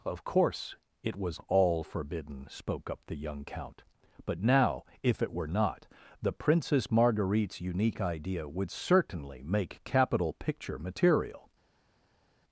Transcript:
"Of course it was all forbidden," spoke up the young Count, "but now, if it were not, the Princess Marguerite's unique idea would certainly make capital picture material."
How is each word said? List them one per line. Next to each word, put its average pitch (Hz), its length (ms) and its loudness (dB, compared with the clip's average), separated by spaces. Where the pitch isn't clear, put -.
"Of 87 200 -6
course - 520 0
it - 120 -4
was 90 320 -4
all 90 360 4
forbidden," 71 680 -6
spoke - 400 -6
up - 160 -8
the - 100 -6
young 73 300 -6
Count, - 380 -10
"but 85 140 -2
now, 107 460 2
if 120 180 2
it - 120 -2
were 85 140 -4
not, 92 400 0
the 98 100 2
Princess - 580 2
Marguerite's 107 720 2
unique 92 400 -2
idea 85 480 -4
would 90 220 -2
certainly 71 720 0
make 92 420 -2
capital 110 500 2
picture - 440 -6
material." 92 720 2